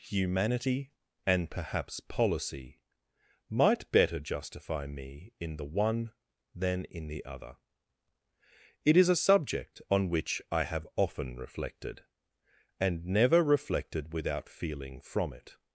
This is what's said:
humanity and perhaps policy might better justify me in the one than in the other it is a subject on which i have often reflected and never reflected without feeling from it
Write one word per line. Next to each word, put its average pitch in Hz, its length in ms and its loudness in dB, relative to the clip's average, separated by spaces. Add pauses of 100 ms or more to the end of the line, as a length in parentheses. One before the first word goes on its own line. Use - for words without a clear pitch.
humanity 110 840 0 (320)
and 90 240 2
perhaps - 480 -6
policy 73 840 -4 (680)
might 151 420 2
better 85 280 4
justify 73 680 -6
me 71 540 -10
in 80 160 -6
the 76 80 -6
one 110 480 0 (420)
than 92 360 0
in 78 180 -8
the 76 160 -8
other 65 320 -10 (1300)
it 156 140 6
is 180 100 6
a 180 160 0
subject 143 560 2 (100)
on 98 200 4
which - 320 -2 (100)
i 82 120 2
have 78 220 -4 (120)
often 69 400 -2
reflected 62 640 -8 (760)
and 87 280 -2
never 123 360 4
reflected 80 680 0
without 76 380 -4
feeling 69 500 -6
from 85 320 -4
it - 240 -20 (200)